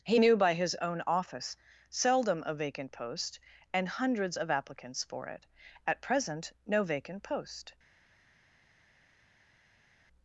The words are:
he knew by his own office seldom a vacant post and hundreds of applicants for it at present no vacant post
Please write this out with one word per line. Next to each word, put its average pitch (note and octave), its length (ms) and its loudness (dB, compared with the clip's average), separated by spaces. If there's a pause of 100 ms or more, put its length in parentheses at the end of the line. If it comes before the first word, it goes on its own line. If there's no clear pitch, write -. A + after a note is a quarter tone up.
he A#3 160 6
knew A3+ 200 8
by F#3 180 6
his F3 220 0
own E3+ 320 -2
office E3 480 -2 (340)
seldom A#3+ 560 2
a D#3 80 -2
vacant D3 380 -6
post - 480 -8 (320)
and F#3 160 0
hundreds G#3 500 0
of D#3+ 140 -2
applicants C3+ 520 -4
for B2+ 240 -8
it - 200 -14 (400)
at D#3+ 160 0
present E3+ 500 -2 (140)
no G#3 160 2
vacant E3+ 400 -4
post - 500 -8 (2500)